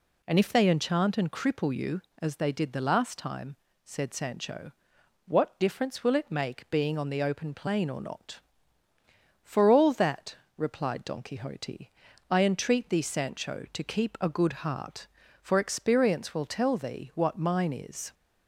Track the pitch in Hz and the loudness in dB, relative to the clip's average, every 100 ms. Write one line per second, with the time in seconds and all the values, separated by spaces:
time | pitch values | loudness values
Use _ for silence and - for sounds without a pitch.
0 | _ _ - 170 202 240 196 156 - 175 | _ _ 2 2 4 4 6 4 2 2
1 | 202 202 175 - 269 - 156 123 131 175 | 2 2 -2 0 -4 0 -2 0 -2 -4
2 | _ _ 160 143 147 139 147 135 131 196 | _ _ -6 -2 -2 0 -4 -2 2 2
3 | 247 - 143 131 131 139 _ _ - - | 0 -6 -8 -8 -10 -14 _ _ -12 -6
4 | 139 - 135 117 - - - _ _ _ | -6 -4 -6 -6 -10 -10 -14 _ _ _
5 | _ _ - 165 311 _ 190 - 262 - | _ _ 2 2 2 _ -2 0 -6 -2
6 | 240 277 - 151 135 127 - 156 147 156 | 0 0 -2 -4 -4 -8 -2 0 0 -2
7 | 143 139 143 143 156 139 190 208 160 131 | -2 -2 -2 -2 -8 -6 -2 -2 -2 -4
8 | - - - - _ _ _ _ _ _ | -10 -12 -14 -20 _ _ _ _ _ _
9 | _ _ _ _ _ - 208 254 311 254 | _ _ _ _ _ 4 8 8 6 4
10 | 170 139 - - _ - 156 - 139 131 | 0 0 -12 -18 _ -6 -6 -2 -4 -4
11 | - 143 - 135 135 139 - - - _ | -8 -10 -10 -10 -10 -10 -10 -12 -16 _
12 | - - _ 185 196 185 - 247 - 170 | -20 -20 _ 2 4 2 2 2 2 -2
13 | - 156 135 - - - - - 156 202 | 0 -2 -4 -4 -8 -8 -10 -10 -4 -2
14 | 226 - 175 147 170 139 160 135 - - | -2 0 -2 2 0 0 -6 -6 -8 -14
15 | - _ _ _ - 190 196 - - 240 | -20 _ _ _ 0 0 0 -4 2 4
16 | 247 151 - 160 143 - 254 226 127 123 | 4 2 -4 -6 -6 -2 0 0 -4 -8
17 | 131 - 165 - 165 180 175 131 50 - | -10 -2 -2 0 0 2 0 -4 -10 -12
18 | - _ _ _ | -12 _ _ _